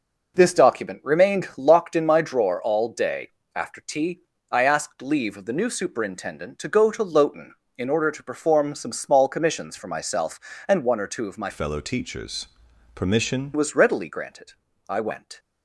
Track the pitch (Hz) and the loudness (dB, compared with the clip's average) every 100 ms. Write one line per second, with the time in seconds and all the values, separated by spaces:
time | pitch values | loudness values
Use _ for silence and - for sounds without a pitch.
0 | _ _ _ - 175 - 131 - 92 95 | _ _ _ 6 6 8 6 6 -10 -10
1 | 131 160 196 196 - - 135 165 - 170 | -2 4 4 2 -6 -2 6 6 6 -2
2 | 160 160 147 127 98 90 117 107 117 107 | 2 2 2 0 0 0 0 0 -2 -2
3 | 95 69 - _ _ 87 - - - 151 | -2 -2 -10 _ _ -8 -8 -10 -10 -4
4 | 170 175 _ _ _ 123 131 147 - _ | -4 -6 _ _ _ 2 2 2 -2 _
5 | 127 151 110 98 98 135 233 - 190 - | -4 -2 -2 -6 -6 -4 -4 -4 -6 -4
6 | 104 90 98 76 92 - 160 208 214 214 | -6 -6 -12 -12 -16 -12 -2 2 2 0
7 | 202 156 147 - - _ _ - 127 160 | 0 2 2 0 -20 _ _ -10 -4 -2
8 | 156 147 - 120 165 151 147 147 131 - | -2 -4 -14 -4 2 2 2 -6 -10 -10
9 | - 139 135 156 160 - 80 - 95 80 | 2 4 4 0 -2 -2 -10 -14 -10 -8
10 | - 90 80 - - - - 196 123 113 | -4 -4 -4 -8 -20 -16 -2 0 2 -2
11 | 98 - 107 107 98 - 76 76 - 127 | -4 -6 -8 -6 -8 -4 -4 -4 -4 -6
12 | - - 55 - - _ _ _ _ - | -6 -12 -10 -12 -12 _ _ _ _ -6
13 | 92 110 - 131 139 147 147 143 233 143 | 0 0 0 -4 -4 -4 -2 4 2 2
14 | 80 - 69 - - _ _ _ - 98 | -6 -10 -12 -16 -20 _ _ _ -6 -4
15 | 107 67 _ - _ _ | -4 -8 _ -20 _ _